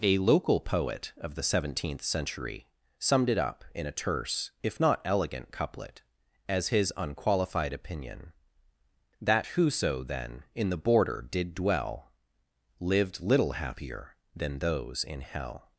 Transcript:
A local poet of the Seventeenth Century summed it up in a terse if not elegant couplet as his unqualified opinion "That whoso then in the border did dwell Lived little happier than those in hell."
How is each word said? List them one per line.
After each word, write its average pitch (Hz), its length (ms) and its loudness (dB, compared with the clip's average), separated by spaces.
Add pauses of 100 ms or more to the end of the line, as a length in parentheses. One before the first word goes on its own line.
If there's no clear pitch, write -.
A 98 140 6
local 117 420 4
poet - 580 -2
of 76 180 -8
the 76 80 -4
Seventeenth 73 580 -2
Century 65 680 -4 (320)
summed 127 300 2
it 117 80 2
up 69 380 -2
in 82 120 -4
a 71 60 -4
terse - 580 -4 (120)
if - 180 -4
not 156 240 2
elegant 85 480 -2
couplet - 480 -8 (480)
as 95 200 0
his 104 280 2
unqualified 90 800 0
opinion 65 580 -10 (880)
"That 107 280 2
whoso 90 540 2
then 62 420 -6 (100)
in 104 160 0
the 90 80 0
border 78 520 4
did 87 240 -2
dwell 82 580 0 (680)
Lived 95 420 2
little 95 320 4
happier 60 640 -8 (180)
than 73 260 -4
those 69 440 -2
in 71 160 -8
hell." 65 480 -10 (100)